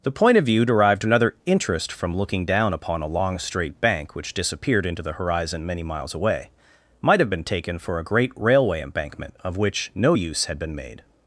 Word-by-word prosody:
The 135 - -1
point 230 - +6
of 210 - +6
view 115 +1 +4
derived 105 -4 +4
another 115 0 +4
interest 185 +1 0
from 90 -1 -5
looking 100 -2 -2
down 100 +3 +2
upon 85 -2 -5
a - - -4
long 90 +4 -2
straight 85 -4 -5
bank 100 -11 0
which - - -8
disappeared 100 - 0
into 85 -1 -5
the 75 -1 -6
horizon 85 -2 -3
many 85 0 -6
miles 80 -4 -7
away, - - -2 0.5
might - - +6
have - - +3
been - - -3
taken 85 - -4
for 85 0 -5
a - - -7
great 120 +9 +1
railway 125 -6 +3
embankment 70 -2 -8
of 90 0 -6
which 100 -1 -1
no - - +4
use 80 -3 +1
had - - -7
been 80 -1 -7
made. 65 -4 -13
90 Hz, 210 wpm, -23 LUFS, 85-110 Hz, 0.5 s, point